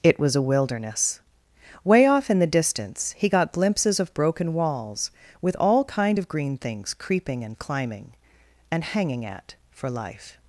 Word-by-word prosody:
It 165 - +6
was 145 -1 +2
a 140 - +4
wilderness. 130 -5 0 0.6
Way 230 +7 +8
off 275 -2 +3
in 205 -4 +4
the 175 - +4
distance 155 - 0
he 205 - +1
got 185 -4 +3
glimpses 200 +2 +2
of 185 -4 -3
broken 160 +3 0
walls 130 -11 -3 0.3
with 185 +1 0
all 240 +7 +5
kind 205 -5 0
of 185 -4 -3
green 145 -3 -4
things 115 -5 -7
creeping 140 -11 -4
and 110 +1 -12
climbing, 130 -8 -6 0.6
and 165 0 -1
hanging 150 - -3
at 95 -2 -13 0.2
for 135 - -7
life. 115 - -10
155 Hz, 165 wpm, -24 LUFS, 125-190 Hz, 0.6 s, Way